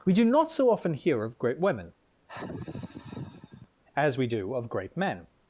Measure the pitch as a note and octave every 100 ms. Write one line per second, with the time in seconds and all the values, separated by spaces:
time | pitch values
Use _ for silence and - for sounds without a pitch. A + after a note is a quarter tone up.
0 | - F#3+ A3+ C#4+ D#4 - B3+ G#3+ F3+ D3+
1 | F3+ B2 A2+ - A#2+ C#3 F#3+ A#2+ E2+ _
2 | _ _ _ - - - - - - -
3 | - - - - - - - _ _ -
4 | D3 B2+ B2 A#2 F#2+ B2 A#2+ G2+ F#2+ -
5 | F#3+ F#2+ E2 _